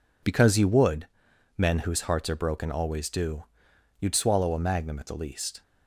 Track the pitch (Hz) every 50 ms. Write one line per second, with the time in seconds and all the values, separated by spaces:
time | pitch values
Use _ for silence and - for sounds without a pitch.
0 | _ _ _ _ _ 101 - - 120 113 98 107 104 95 104 131 131 90 78 78
1 | - _ _ _ _ _ _ _ _ _ _ - 95 85 85 82 - 87 85 -
2 | - - 87 80 - - 80 78 85 80 78 - - 80 67 80 82 80 78 78
3 | 76 - - 92 87 80 78 76 - _ _ _ _ _ _ _ _ _ _ _
4 | - 98 - - - 117 104 98 92 85 82 80 85 90 95 87 78 78 76 71
5 | 71 - 78 76 80 71 - - - - - - _ _ _ _ _